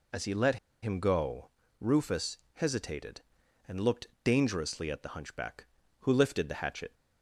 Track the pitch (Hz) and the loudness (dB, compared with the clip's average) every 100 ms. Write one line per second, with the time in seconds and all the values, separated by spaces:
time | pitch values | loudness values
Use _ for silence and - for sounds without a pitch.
0 | _ 98 - 101 127 123 _ _ 117 95 | _ -6 -2 2 2 0 _ _ -4 0
1 | 98 90 71 62 - _ _ _ 107 147 | 2 2 0 -6 -14 _ _ _ 2 2
2 | - 85 - - _ - 160 123 - 73 | 2 -4 -4 -10 _ -4 -2 -2 -4 -8
3 | - - _ _ _ _ - 95 113 120 | -10 -16 _ _ _ _ -10 0 2 0
4 | - _ 120 127 135 92 76 - 80 73 | -8 _ 2 4 4 0 -4 -4 -4 -4
5 | - - 76 - 58 - - _ _ _ | -8 -12 -12 -8 -8 -10 -20 _ _ _
6 | - 131 139 - 76 80 71 - - _ | 2 4 4 2 -2 -2 -4 -6 -12 _
7 | _ _ | _ _